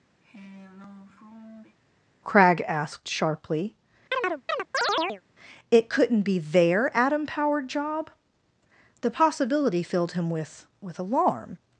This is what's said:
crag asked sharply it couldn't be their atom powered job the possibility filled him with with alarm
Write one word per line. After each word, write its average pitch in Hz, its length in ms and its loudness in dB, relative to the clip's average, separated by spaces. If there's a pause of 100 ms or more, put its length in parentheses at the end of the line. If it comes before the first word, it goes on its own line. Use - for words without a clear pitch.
(2250)
crag 180 380 4
asked 156 440 -6
sharply 160 680 -2 (2000)
it 226 200 4
couldn't 233 320 2
be 190 160 0
their 170 580 2
atom 285 300 0
powered 294 420 -2
job 311 400 -4 (920)
the 233 80 2
possibility 269 720 2
filled 170 320 -2
him 170 160 -2
with 160 380 -6 (120)
with 175 180 -12
alarm 185 600 -2 (220)